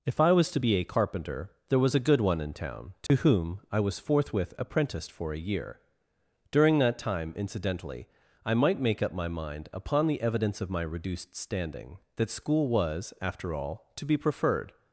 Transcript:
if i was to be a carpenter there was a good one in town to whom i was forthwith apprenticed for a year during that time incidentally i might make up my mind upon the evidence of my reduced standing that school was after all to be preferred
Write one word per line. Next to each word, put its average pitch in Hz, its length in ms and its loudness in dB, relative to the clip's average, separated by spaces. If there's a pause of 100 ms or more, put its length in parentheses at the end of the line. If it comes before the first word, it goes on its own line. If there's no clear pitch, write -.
if - 160 -4
i 160 120 6
was 175 200 6
to - 80 0
be 120 180 4
a 90 100 2
carpenter 87 640 -2 (160)
there 131 120 4
was 127 140 4
a 135 120 2
good 143 160 6
one 90 180 4
in 76 140 -4
town 62 480 -8
to 139 160 2
whom 95 520 2
i 107 120 0
was 101 180 -2
forthwith 143 580 0
apprenticed 131 540 -4
for 80 220 -6
a 76 60 -6
year 82 420 -6 (720)
during 151 280 6
that 120 180 4
time 82 380 -4
incidentally 90 720 -6 (380)
i 113 80 0
might 147 260 4
make 117 240 0
up 101 80 0
my 87 160 -4
mind 78 460 -6
upon 147 340 0
the 151 140 0
evidence 110 400 0
of 92 80 -4
my 87 140 -2
reduced 85 520 -6
standing 80 640 -6 (160)
that 113 140 0
school 151 400 0
was 90 520 0
after 92 320 -6
all 71 440 -8
to - 80 -8
be 151 100 2
preferred 139 560 -2 (220)